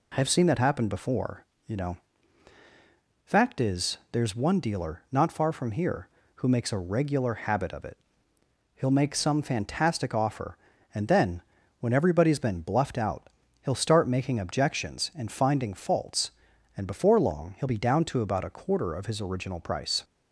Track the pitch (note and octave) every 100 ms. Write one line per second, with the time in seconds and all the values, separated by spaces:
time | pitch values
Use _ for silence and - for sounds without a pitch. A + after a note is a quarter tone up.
0 | _ - C3 - F3+ C3+ B2+ D3 A2 F#2+
1 | - A#2+ - - _ _ - G#2+ F2 F2
2 | _ _ _ _ - - - - _ _
3 | _ _ _ G3 B3 - A2+ F2+ - -
4 | _ A#2+ A#2 G#2+ C#3+ F#3+ A#2 G2+ D#2+ F2
5 | _ C3+ D#3+ - D#3+ D#3 A#2+ G#2 F3 F#2+
6 | - _ _ - C3 B2+ - G#2 F2 B2
7 | D3 C#3 B2+ G#2+ - G#2 F2 D2 - -
8 | _ _ _ _ _ _ _ _ C3 C#3
9 | D3 - D#3 D3 - A#2+ G2 - D#3+ -
10 | C3 A2 A2 - - - _ _ _ G#2+
11 | G#2 F#3+ G2+ F2 _ _ _ _ A#2+ B2+
12 | F3+ E3+ D#3+ C#3+ A#2+ F2 E2 G#2 C#3+ -
13 | G#2+ - _ _ _ _ - B2+ - D#3+
14 | B2 B2 C3 A#2+ F#2 - D3 - D#2 C2
15 | - - A2+ - C3+ C#3+ A#2 - - F3+
16 | - - - _ _ _ _ - F#2+ G2
17 | F#3 A3+ B2 D2 E2 G2+ C3+ A2 A#2+ C#3+
18 | D#3+ C3 G2+ F#2+ - - - F#3+ G2 D#2+
19 | G2 G#2+ F#2+ F#2 F#2+ F2 - D#2+ B1+ -
20 | - _ _